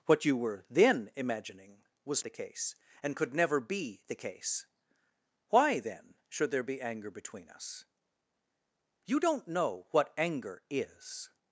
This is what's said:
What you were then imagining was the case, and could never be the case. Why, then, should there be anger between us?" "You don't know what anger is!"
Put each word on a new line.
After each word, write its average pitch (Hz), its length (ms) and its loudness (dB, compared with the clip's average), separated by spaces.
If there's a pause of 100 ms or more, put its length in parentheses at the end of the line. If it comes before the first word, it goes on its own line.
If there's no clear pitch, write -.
What 156 200 6
you 143 100 6
were 110 340 -4
then 147 460 4
imagining 104 680 -6 (220)
was 135 200 -2
the 113 80 -8
case, - 440 -10 (280)
and 143 140 -4
could 135 180 -4
never 151 260 2
be 127 460 -8
the 117 80 -6
case. - 520 -8 (840)
Why, 247 320 4
then, - 340 -10 (140)
should 147 220 -2
there 135 120 0
be 131 180 -6
anger 110 300 -6
between 95 380 -14
us?" - 360 -16 (1200)
"You 262 140 0
don't 320 300 2
know 139 420 -2
what 147 260 4
anger 139 540 -4
is!" - 600 -6 (200)